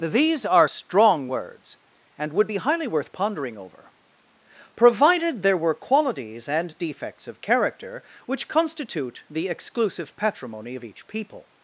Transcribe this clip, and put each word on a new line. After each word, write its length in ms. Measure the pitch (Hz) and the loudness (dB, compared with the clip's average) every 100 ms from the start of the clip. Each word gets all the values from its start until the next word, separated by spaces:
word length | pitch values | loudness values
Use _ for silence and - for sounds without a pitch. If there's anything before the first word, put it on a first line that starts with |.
These 460 | 165 202 311 311 190 | 0 2 2 0 4
are 200 | 180 | 6
strong 640 | 151 - - 185 220 160 131 | 6 2 0 4 6 4 0
words 520 | 127 90 - - - _ _ _ - | -4 -6 -14 -18 -18 _ _ _ -8
and 120 | 151 | -2
would 160 | 160 | 0
be 120 | 214 202 | 0 0
highly 320 | 220 330 285 | -2 -2 0
worth 240 | 160 131 | -2 -4
pondering 440 | - 208 190 131 110 | -4 -4 -2 -8 -8
over, 360 | 92 - - _ _ _ _ _ _ - - | -14 -16 -20 _ _ _ _ _ _ -20 -20
provided 680 | - 240 208 302 359 339 247 | 4 4 8 4 4 0 0
there 160 | 196 185 | 0 2
were 160 | 160 | 0
qualities 760 | 151 - 277 302 165 110 113 143 | -2 2 2 2 -4 -8 -10 -4
and 280 | 156 175 - | -2 -4 -6
defects 520 | 165 - 113 - - | -8 -6 -10 -10 -14
of 120 | 107 | -12
character 600 | - 247 175 - 95 117 - - - | 0 2 0 -4 -12 -12 -16 -18 -8
which 220 | 254 - | -6 0
constitute 720 | 311 330 - 254 170 127 - _ | 0 0 -4 -6 -4 -4 -8 _
the 160 | 151 180 | -6 -4
exclusive 720 | 170 - - 220 - 147 - | -6 -6 -2 -2 -2 -10 -4
patrimony 580 | 208 - 123 107 113 | -4 -4 -12 -10 -10
of 80 | 127 | -10
each 240 | 117 - - | -12 -16 -10
people. 400 | 220 214 98 - _ | -10 -8 -14 -20 _